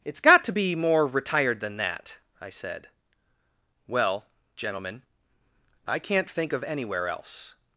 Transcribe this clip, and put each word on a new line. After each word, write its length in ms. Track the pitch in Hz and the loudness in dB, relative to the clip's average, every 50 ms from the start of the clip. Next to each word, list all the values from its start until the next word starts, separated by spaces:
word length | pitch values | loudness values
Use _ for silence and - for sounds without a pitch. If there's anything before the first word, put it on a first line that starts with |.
| _ | _
"It's 160 | 147 147 - | -10 -10 4
got 240 | - 294 359 339 - | 8 8 8 8 6
to 60 | - | 2
be 260 | 180 208 196 185 170 | -2 0 0 0 0
more 300 | 165 165 165 160 156 151 | 2 4 4 6 6 4
retired 540 | 135 127 139 135 - 156 151 139 127 117 104 | 4 2 -2 -2 2 0 2 2 2 0 -2
than 180 | 107 104 104 | -4 -8 -4
that," 420 | 107 104 90 87 - - - - - _ _ _ _ | -4 -4 -4 -4 -6 -12 -16 -20 -20 _ _ _ _
I 100 | - 98 | -16 -14
said. 380 | - - - 90 87 - - - _ _ _ _ _ _ _ _ _ _ _ _ _ _ _ _ _ _ _ | -14 -12 -10 -10 -10 -10 -14 -20 _ _ _ _ _ _ _ _ _ _ _ _ _ _ _ _ _ _ _
"Well, 380 | - 117 123 113 98 95 104 - _ _ _ _ _ _ | -2 0 2 2 2 0 -2 -6 _ _ _ _ _ _
gentlemen, 480 | - - 107 98 98 95 92 104 127 _ _ _ _ _ _ _ _ _ _ _ _ _ _ _ _ _ | -8 -6 -6 -6 -6 -8 -8 -10 -12 _ _ _ _ _ _ _ _ _ _ _ _ _ _ _ _ _
I 120 | - 120 - | -6 -6 -6
can't 300 | - - 208 190 185 - | -4 -2 -2 -2 -2 -2
think 240 | - 170 165 147 147 | -4 -4 -4 -2 -4
of 120 | 127 123 | -6 -4
anywhere 440 | - 156 147 123 104 95 90 90 | -6 -6 -6 -4 -4 -4 -2 -2
else. 480 | 87 82 - - - - - - - - _ _ _ _ | -4 -4 -6 -10 -16 -16 -14 -16 -16 -18 _ _ _ _